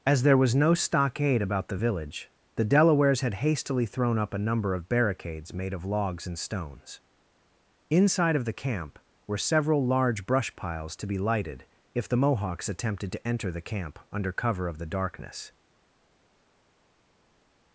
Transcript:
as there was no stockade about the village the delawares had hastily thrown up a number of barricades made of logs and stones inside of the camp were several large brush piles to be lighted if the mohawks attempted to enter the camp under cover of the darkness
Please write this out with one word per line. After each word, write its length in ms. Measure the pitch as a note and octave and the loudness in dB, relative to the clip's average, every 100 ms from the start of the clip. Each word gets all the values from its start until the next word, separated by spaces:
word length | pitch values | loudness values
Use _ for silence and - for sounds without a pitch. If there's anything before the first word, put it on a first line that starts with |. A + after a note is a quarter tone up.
as 200 | - C#3+ | 2 4
there 140 | C3+ C3+ | 6 6
was 180 | C3 | 6
no 180 | C3 D#3 | 4 4
stockade 680 | E3+ - D3+ C#3 - C#3+ B2 | 2 2 2 0 0 0 2
about 240 | G2 G2 - | 2 -2 -2
the 100 | |
village 560 | F#2+ A#2 F#2 D2+ - - _ _ | -2 0 0 -4 -10 -16 _ _
the 100 | - | -2
delawares 540 | A2 C#3+ E3 D3 C#3+ C3+ | 2 6 6 6 4 4
had 240 | B2+ G2 | 0 0
hastily 420 | D3+ D3+ - B2+ | 0 0 -2 0
thrown 320 | A#2 - B2 A2+ | 0 0 2 2
up 160 | G#2+ | 0
a 120 | G2+ | -2
number 280 | G#2+ A2+ G2+ | 0 0 0
of 140 | F2+ E2+ | -2 0
barricades 680 | A#2+ A2+ F#2 E2+ D#2+ D#2 | 0 2 -2 -8 -10 -8
made 200 | F2+ F#2+ | -6 -4
of 120 | F2+ | -4
logs 400 | F#2+ G#2 G2 F2 | -2 -2 -2 -4
and 140 | F2+ E2+ | -8 -8
stones 600 | - G2+ D#2 C2 - - _ _ _ _ _ _ _ _ _ | -6 -6 -8 -12 -18 -20 _ _ _ _ _ _ _ _ _
inside 460 | E3 G3 - E3+ D3+ | 4 4 4 2 2
of 80 | |
the 80 | A2+ | -2
camp 480 | - C3+ G#2 D2+ - _ _ - | -4 -4 -4 -6 -12 _ _ -6
were 100 | G#2 | -4
several 480 | - D#3+ D3+ D3+ | 2 2 2 2
large 400 | B2 C3 B2+ G#2+ | 2 2 2 0
brush 300 | F#2+ C3 B2 | 0 0 0
piles 400 | - F#2 E2 D#2+ - | -8 -6 -6 -8 -8
to 100 | G2+ | -4
be 120 | F#2+ | -2
lighted 460 | G2+ A2+ E2+ C2 - _ _ | 0 0 -2 -10 -16 _ _
if 120 | A#2+ - | -6 0
the 100 | |
mohawks 540 | B2 C#3 A#2+ G2 F2 - | 2 2 2 -2 -4 -6
attempted 420 | F#2+ A#2 G2 F#2+ | -4 -4 -4 -6
to 160 | - A#2+ | -6 -4
enter 220 | A#2 G2 | -2 -4
the 120 | E2+ | -6
camp 360 | - G#2 E2 - - | -6 -6 -6 -12 -8
under 200 | G2 F#2 | -4 -4
cover 360 | - A#2+ F#2+ F2+ | -2 -2 -2 -4
of 80 | D#2 | -4
the 100 | E2 | -6
darkness 680 | F#2+ F#2+ - - - - _ _ _ _ _ _ _ _ _ _ _ _ _ _ _ _ _ _ _ _ _ _ | -4 -4 -6 -14 -14 -16 _ _ _ _ _ _ _ _ _ _ _ _ _ _ _ _ _ _ _ _ _ _